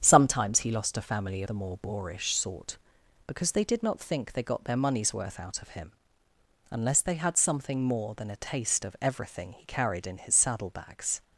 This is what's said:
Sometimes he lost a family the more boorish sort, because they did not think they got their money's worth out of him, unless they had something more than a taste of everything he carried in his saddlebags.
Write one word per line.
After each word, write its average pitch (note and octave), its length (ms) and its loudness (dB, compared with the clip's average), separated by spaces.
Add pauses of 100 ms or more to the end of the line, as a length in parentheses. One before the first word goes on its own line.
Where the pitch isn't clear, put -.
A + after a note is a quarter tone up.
Sometimes C3 580 8
he A2+ 100 -2
lost A2 260 -2
a A2+ 40 0
family G2 440 -2
the A2 80 -4
more F#2+ 240 -4
boorish G2 560 -4
sort, - 440 -4 (500)
because E3+ 240 -2
they G#3 120 2
did A#3 200 0
not - 160 0
think - 340 -4
they B2 80 0
got A#2 220 -2
their A#2+ 120 0
money's C3 380 2
worth G2 260 -6
out F2 220 -8
of - 80 -18
him, - 220 -10 (800)
unless A#2+ 280 2
they F3+ 140 -2
had E3 240 0
something C3+ 460 0
more A2 320 0
than G#2+ 160 -8
a G2+ 40 -6
taste - 500 -2
of G2 180 -8
everything F#2 480 -4
he - 160 -20
carried G2 400 -2
in F2+ 100 -8
his - 160 -4
saddlebags. - 880 -2 (160)